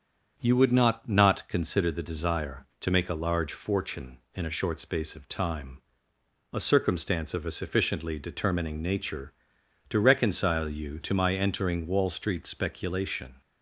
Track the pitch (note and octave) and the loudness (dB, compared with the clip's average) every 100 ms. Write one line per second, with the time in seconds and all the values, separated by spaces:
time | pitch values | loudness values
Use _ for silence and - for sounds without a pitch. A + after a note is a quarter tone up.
0 | _ _ _ _ A#2+ B2 C3 B2 A#2+ - | _ _ _ _ 2 4 6 6 4 2
1 | B2 G2+ G2+ - - F2+ E2 - E2+ D#2 | 2 6 6 6 -2 -2 0 0 0 -2
2 | D#2+ D#2+ E2+ E2 D2 C2+ - _ - F2+ | -6 -4 -2 -2 -4 -8 -18 _ 2 2
3 | F2+ D#2+ E2 E2+ D#2+ - - G2+ F2+ - | 2 -4 0 0 -2 -6 -2 -2 -2 -10
4 | B1+ B1+ _ - E2 - F2+ D#2+ - E2+ | -12 -16 _ -6 -4 -2 -2 -4 -4 -4
5 | D#2 C#2 - - F2 D#2 C2+ C2 _ _ | -4 -10 -10 -4 -2 -4 -8 -16 _ _
6 | _ _ _ _ _ A2 - C#3+ - F2+ | _ _ _ _ _ -6 2 4 4 0
7 | - E2+ D#2+ F2 E2 - F2+ A#2 - F#2 | 0 -2 0 -4 -4 -6 0 0 0 -2
8 | E2 D#2 E2+ - G2+ F2+ D#2+ D#2 E2 G2 | -4 -6 -6 -2 0 0 -2 -4 -2 -2
9 | - D2 C2+ _ _ _ _ _ _ A2 | -4 -8 -10 _ _ _ _ _ _ 4
10 | A2+ C3 A2+ F2+ F#2 E2 D#2 D2+ D2 D2+ | 4 6 2 2 0 0 -2 -4 -6 -8
11 | - G2 F2+ F#2+ G2 - F#2 E2+ E2 G2 | -2 0 2 2 -2 0 -2 -2 0 0
12 | F#2+ - G#2+ F2+ - - F2 - F2+ F#2 | 0 -2 -4 -4 -6 -4 -6 -4 -4 -2
13 | F#2+ - C2 C2 _ _ | -4 -6 -10 -18 _ _